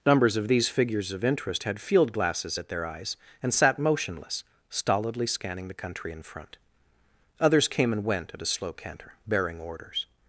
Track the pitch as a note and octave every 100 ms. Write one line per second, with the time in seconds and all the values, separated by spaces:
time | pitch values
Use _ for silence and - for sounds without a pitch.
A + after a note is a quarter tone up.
0 | D3 C#3+ A#2+ A2 G#2+ B2 A#2 - A#2+ G#2+
1 | F#2+ F#2+ A#2 C#3+ - E2+ A2 G#2 - F#3+
2 | C3+ G#2 F2 E2+ - - F2 F2 E2 D#2+
3 | F#2 - - _ B2+ - C#3+ C3+ D#3 D3+
4 | - E2 - - - _ _ - - G2+
5 | A2+ A#2 A#2+ - F#2+ F#2 F#2 F2+ F2+ F2
6 | E2+ D#2+ - D#2+ D#2 - _ _ _ _
7 | _ _ _ _ D#3+ D3+ C#3 - B2 G#2+
8 | G#2 F#2+ E2 D#2+ E2+ - F#2 - - D#2
9 | - - A2 G#2 F2 E2 E2 E2 - -
10 | - _